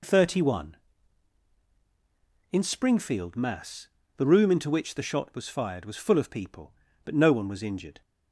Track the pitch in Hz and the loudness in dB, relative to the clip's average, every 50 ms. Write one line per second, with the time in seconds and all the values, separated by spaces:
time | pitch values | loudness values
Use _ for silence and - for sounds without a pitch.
0 | - - 202 190 180 170 - 185 165 139 117 90 76 78 80 _ _ _ _ _ | -2 4 4 4 4 4 2 0 0 2 0 -2 -6 -12 -18 _ _ _ _ _
1 | _ _ _ _ _ _ _ _ _ _ _ _ _ _ _ _ _ _ _ _ | _ _ _ _ _ _ _ _ _ _ _ _ _ _ _ _ _ _ _ _
2 | _ _ _ _ _ _ _ _ _ _ - 185 196 - - - 254 254 240 208 | _ _ _ _ _ _ _ _ _ _ -2 -2 -2 -2 -4 -2 2 2 2 2
3 | - - 131 98 87 87 - 120 123 123 101 82 - - - - - _ _ _ | 0 -2 -4 -4 -4 -6 -4 -4 -4 -4 -4 -6 -10 -16 -18 -18 -18 _ _ _
4 | _ _ _ - 139 135 170 208 214 190 180 165 - 151 147 160 151 - - - | _ _ _ -2 4 6 6 6 6 4 2 0 0 -2 -2 -2 -2 -4 -10 -8
5 | 135 - - 143 131 - _ 123 - - - 139 120 98 90 90 87 104 107 - | -8 -4 -4 -4 -4 -4 _ -12 -12 -8 -6 -6 -6 -6 -6 -10 -12 -12 -14 -8
6 | - - 208 160 123 - - 120 92 - - - 76 - _ _ _ _ _ _ | 0 2 2 2 2 -2 -8 -10 -10 -10 -14 -20 -20 -20 _ _ _ _ _ _
7 | _ - - 143 156 160 139 113 101 98 101 90 110 107 98 90 80 76 - - | _ -4 2 4 4 4 4 2 0 -6 -6 -6 -6 -8 -8 -8 -10 -14 -20 -20
8 | _ _ _ _ _ _ | _ _ _ _ _ _